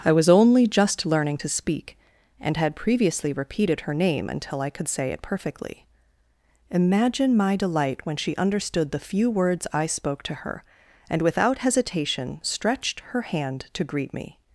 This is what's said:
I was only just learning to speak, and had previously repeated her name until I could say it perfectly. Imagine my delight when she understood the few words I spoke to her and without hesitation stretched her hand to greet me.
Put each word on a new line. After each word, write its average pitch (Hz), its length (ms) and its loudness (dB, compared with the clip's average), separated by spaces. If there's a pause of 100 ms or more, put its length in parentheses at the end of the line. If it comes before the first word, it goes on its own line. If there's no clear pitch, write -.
I 165 80 4
was 160 180 6
only 233 360 8
just 202 400 0
learning 151 320 0
to 147 120 -8
speak, - 500 -6 (400)
and 156 180 -2
had 156 200 0
previously 208 560 0
repeated 151 480 -2
her 147 140 -4
name 151 340 0
until 143 320 -6
I 139 100 -4
could - 160 -8
say - 240 -4
it - 120 -8
perfectly. - 640 -8 (840)
Imagine 226 640 2
my 196 220 4
delight 156 480 0
when 151 140 -4
she - 180 -4
understood 185 560 0
the 143 80 -4
few 220 320 0
words 180 420 0
I 156 140 0
spoke 143 360 -4
to 156 120 -8
her - 280 -10 (460)
and 160 120 0
without 185 380 2
hesitation 160 840 -2
stretched - 560 -4
her - 220 -6
hand 135 520 -4
to - 120 -4
greet 143 280 -4
me. - 280 -12 (140)